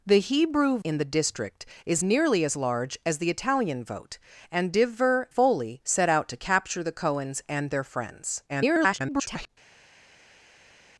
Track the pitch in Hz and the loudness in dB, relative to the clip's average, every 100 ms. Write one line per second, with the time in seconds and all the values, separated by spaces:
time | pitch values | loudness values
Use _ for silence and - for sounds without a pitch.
0 | - 202 190 285 330 294 285 254 170 151 | 6 4 4 0 2 4 2 2 -2 -2
1 | 139 156 147 - 101 _ - - - 165 | 0 0 -2 -4 -8 _ -20 -14 -4 0
2 | 185 247 320 202 151 139 127 120 131 - | 2 2 4 2 2 0 -2 -2 -4 -4
3 | 165 147 170 170 - 269 202 127 113 101 | -4 -2 -2 -2 -2 0 0 -4 -8 -12
4 | - - - - - 175 180 196 240 226 | -12 -20 -20 -20 -6 -2 0 2 2 2
5 | 254 254 247 - 254 175 113 123 - - | 2 2 0 2 4 4 -2 -6 -4 0
6 | 175 156 - 123 - 190 - 180 165 160 | 4 2 0 -10 0 0 0 -6 -6 -2
7 | 160 143 135 135 - 147 143 139 135 127 | -2 -2 -4 -8 -6 -4 -2 -4 -4 -6
8 | 113 - - - _ 139 247 330 196 - | -8 -10 -10 -10 _ 0 2 2 0 -2
9 | 285 277 - 233 - _ - - - - | -4 -4 -6 -10 -12 _ -20 -20 -20 -20
10 | - - - - - - - - - | -20 -20 -20 -20 -20 -20 -20 -20 -20